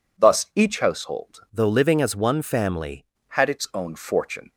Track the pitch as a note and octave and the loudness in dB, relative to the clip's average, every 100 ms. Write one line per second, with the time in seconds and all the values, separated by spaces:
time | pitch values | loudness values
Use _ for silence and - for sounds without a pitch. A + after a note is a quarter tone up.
0 | _ _ G#2+ - - - G#3+ - A2 D#2+ | _ _ 6 6 -2 0 0 0 -2 -2
1 | - C#2+ - - _ G2+ A2 G#2+ C#3+ D#3 | -8 -10 -10 -20 _ -2 2 2 2 2
2 | B2+ G#2 A2+ D3+ - B2+ G2+ E2+ D2+ C#2 | 0 0 -2 -2 -2 -2 -2 -4 -8 -12
3 | _ _ _ - C3+ C#3 - G2+ F2 D#2 | _ _ _ -2 0 -2 -8 -8 -8 -10
4 | - F2 - - - | -2 -2 -2 -12 -14